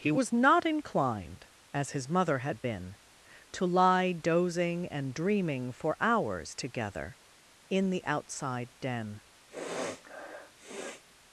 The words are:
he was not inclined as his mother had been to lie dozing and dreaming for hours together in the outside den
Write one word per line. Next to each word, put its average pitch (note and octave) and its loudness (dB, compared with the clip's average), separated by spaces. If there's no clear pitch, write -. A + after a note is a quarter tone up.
he D3+ 2
was A#3+ 2
not C#4 6
inclined C3 0
as C#3+ 0
his C3 -6
mother D#3+ 2
had C3 -4
been F#2+ -4
to - -2
lie F#3 6
dozing F3 0
and C#3 -4
dreaming D#3 0
for - -2
hours C3+ 0
together G#2 -6
in F#3+ 2
the F#3 -2
outside B2+ -4
den A2+ -4